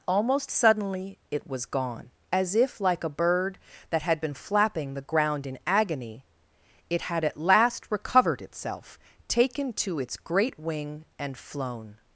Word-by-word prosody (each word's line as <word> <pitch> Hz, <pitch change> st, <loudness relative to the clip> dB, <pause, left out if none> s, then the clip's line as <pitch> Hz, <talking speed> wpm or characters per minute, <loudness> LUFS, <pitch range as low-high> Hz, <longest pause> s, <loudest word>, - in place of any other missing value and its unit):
Almost 245 Hz, +9 st, +1 dB
suddenly 195 Hz, -4 st, +3 dB
it 145 Hz, -, -4 dB
was 130 Hz, -2 st, -4 dB
gone, 125 Hz, -2 st, -4 dB, 0.2 s
as 185 Hz, +1 st, +1 dB
if, 240 Hz, -1 st, +2 dB
like 180 Hz, -3 st, +1 dB
a 160 Hz, -, -1 dB
bird 180 Hz, +5 st, +1 dB, 0.3 s
that 160 Hz, -1 st, +1 dB
had 160 Hz, 0 st, +1 dB
been 155 Hz, -2 st, -3 dB
flapping 185 Hz, -3 st, 0 dB
the 140 Hz, -, -6 dB
ground 150 Hz, -1 st, 0 dB
in 130 Hz, -1 st, -8 dB
agony, 155 Hz, -, 0 dB, 0.6 s
it 170 Hz, 0 st, -1 dB
had 170 Hz, -2 st, -2 dB
at 155 Hz, -, 0 dB
last 215 Hz, +9 st, +4 dB
recovered 220 Hz, +4 st, +3 dB
itself, -, -, -9 dB, 0.3 s
taken 250 Hz, +2 st, +2 dB
to 190 Hz, -6 st, -2 dB
its 130 Hz, -3 st, -4 dB
great 195 Hz, +8 st, 0 dB
wing 155 Hz, -1 st, -6 dB
and 140 Hz, -3 st, -6 dB
flown. 120 Hz, -7 st, -8 dB
170 Hz, 155 wpm, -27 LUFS, 145-205 Hz, 0.6 s, last